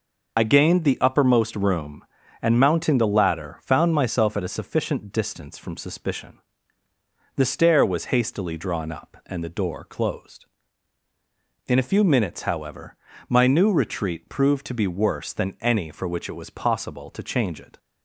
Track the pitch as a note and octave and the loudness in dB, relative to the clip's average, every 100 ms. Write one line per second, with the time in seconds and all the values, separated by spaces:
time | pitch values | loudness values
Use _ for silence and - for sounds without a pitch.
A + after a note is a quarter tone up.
0 | _ _ _ A2+ A2+ C#3 D#3 F3+ D#3 B2+ | _ _ _ -2 4 4 4 4 2 2
1 | C3 - C3 B2 A2 G#2 G2 F2 D2 D2 | 2 2 4 4 2 0 0 0 -4 -12
2 | _ _ _ - A#2 A#2 C3+ E3 D#3+ C3+ | _ _ _ -4 0 4 4 4 2 2
3 | A2 G#2 F#2+ D#2+ D2+ D2+ - C3+ E3+ D#3 | 4 4 2 0 -8 -16 0 2 2 2
4 | B2 - G#2+ G2+ F2+ - G2+ D#3+ - C3+ | 0 2 0 0 -4 -6 -4 -4 -2 -6
5 | G2+ - G#2 - C#2+ - - F2+ F#2 - | -4 -4 -4 -8 -14 -12 -10 -10 -10 -6
6 | F#2+ - - - _ _ _ _ _ _ | -6 -6 -12 -20 _ _ _ _ _ _
7 | _ _ _ - C3 - E3+ D#3 A2 F2 | _ _ _ -2 -2 4 4 6 4 0
8 | - B2 A#2 - F2+ E2 F#2+ E2+ D#2+ D#2+ | 0 -2 0 -4 -6 -4 -2 -2 -4 -8
9 | - - - F2 E2 E2+ F#2 C#2+ D2 - | -12 -20 -10 -6 -6 -4 -4 -4 -12 -4
10 | A2 D2+ _ - _ _ _ _ _ _ | -4 -4 _ -20 _ _ _ _ _ _
11 | _ _ _ _ _ _ - B2+ B2+ G3 | _ _ _ _ _ _ 0 0 2 2
12 | G3+ C3+ F#2+ - - E2 D2+ D2 D2 _ | 4 4 2 -4 -4 -4 -6 -12 -16 _
13 | _ - - B2 B2+ D3 G#3 F3 A2+ - | _ -20 0 2 4 4 4 2 0 -2
14 | G2 E2 _ - C3+ C#3+ - A#2 G2 F2+ | -4 -4 _ 0 0 0 -4 -2 -2 0
15 | G#2 D2+ - - F#2+ - A#2 A2+ D#2+ - | 0 0 -6 -4 -4 -2 0 0 -2 -6
16 | F2+ F2 - E2+ E2 - B2 A2+ - D2 | -4 -4 -6 -10 -12 -4 -2 -2 -6 -10
17 | D2 - G#2+ B2+ G2 D#2 - - _ _ | -12 -12 -4 -2 -2 -6 -14 -20 _ _